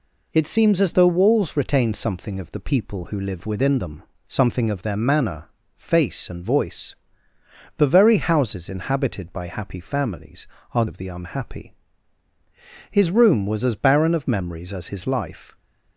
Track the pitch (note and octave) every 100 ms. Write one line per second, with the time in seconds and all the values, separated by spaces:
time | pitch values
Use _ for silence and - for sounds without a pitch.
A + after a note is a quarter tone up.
0 | _ _ _ D#3+ D#3 - A3 F3 F#3+ -
1 | F3+ E3+ G3 A3+ F3+ - B2+ C#3 A#2 G#2
2 | A#2 F2+ - F#2+ F2 G2+ - C3+ - G2
3 | E2+ G2+ G2 F2+ G#2+ G#2 C#3 C3+ F2 D2
4 | - _ _ - B2 - A2+ G2 A2 G#2
5 | A#2+ D3+ A2 D#2 - _ _ _ - E3
6 | A#2 - - F2 F2+ C#3 F2 - - -
7 | _ _ _ _ _ - - - C#3+ F3
8 | A3 G#3 - D#3+ B2+ F2+ E2+ F#2 - C3+
9 | C3+ - F2 F#2 F2 - G2+ F#2 - C#3+
10 | C3 D#2+ D#2 - - - _ A#2+ A2+ E2
11 | F#2+ F2+ F2 C#3 - E2+ E2 _ _ _
12 | _ _ _ _ _ _ - - - G3+
13 | F3 G3+ A#3 A2+ G2 G#2+ B2+ A2 C3+ C#3+
14 | D#3+ E3 - G#2+ F2 E2+ F2+ F#2+ - G2
15 | C3 C3 D#2+ - - _ _ _ _